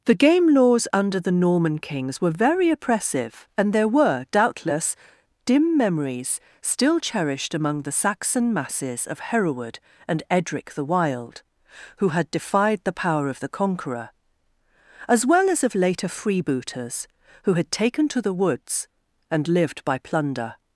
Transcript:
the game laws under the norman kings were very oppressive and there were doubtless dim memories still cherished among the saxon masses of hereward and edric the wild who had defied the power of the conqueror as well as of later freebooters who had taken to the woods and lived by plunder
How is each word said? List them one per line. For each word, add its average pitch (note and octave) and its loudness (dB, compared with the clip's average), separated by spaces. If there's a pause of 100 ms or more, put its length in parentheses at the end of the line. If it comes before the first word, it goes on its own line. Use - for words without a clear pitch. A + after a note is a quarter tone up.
the A#3 6
game D#4+ 6
laws B3 4
under G3 0
the F3+ 0
norman F3 2
kings C3+ -8
were E3+ 0
very E4 2
oppressive - -4
and G#3 2
there G#3+ 2
were G#3 2
doubtless D#3+ 0 (500)
dim D#4 4
memories D3 -2 (180)
still D#4+ 0
cherished D#3 -2
among D3 -2
the C#3+ -6
saxon A#3 0
masses C3+ -4
of - -10
hereward C#3 -4 (300)
and E3 -2
edric F3 -2
the D3 -6
wild D3 -2 (540)
who G3 2
had D#3+ -2
defied G3+ 0
the F#3 -4
power D#3 0
of C3 -8
the C#3 -8
conqueror D3 -4 (1000)
as A#3 4
well F4+ 4
as E4+ 0
of B3+ -2
later F#3 0
freebooters C#3 -4 (380)
who G3 2
had E3+ 0
taken A#3+ 0
to B3+ -2
the G3 -2
woods F3 -2 (420)
and D#3 0
lived E3+ 0
by C3+ 0
plunder C3+ -4 (200)